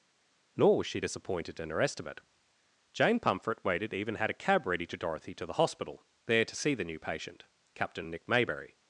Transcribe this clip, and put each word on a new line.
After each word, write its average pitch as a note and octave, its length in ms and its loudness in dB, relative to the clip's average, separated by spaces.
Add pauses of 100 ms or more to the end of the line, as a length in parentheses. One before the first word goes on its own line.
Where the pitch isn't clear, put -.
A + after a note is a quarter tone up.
(560)
Nor F3 220 8
was F#2 80 0
she - 140 -4
disappointed F2+ 640 -4
in D#2+ 100 -6
her E2+ 100 0
estimate; F2 400 -2 (720)
Jane G#3+ 280 4
Pumfret - 420 0
waited G2 300 0
even G#2+ 220 -4
had G#2+ 160 -2
a - 100 -8
cab F#3 260 2
ready F2 180 0
to - 140 -8
Dorothy E2 360 -6
to F#2 100 -6
the E2+ 140 -4
hospital, - 460 -2 (200)
there A2+ 180 4
to - 120 -4
see D3 200 0
the G2 100 -4
new D#2+ 140 -8
patient, - 460 -8 (300)
Captain F2 340 -6
Nick E2 180 -10
Mayberry. E2+ 480 0 (140)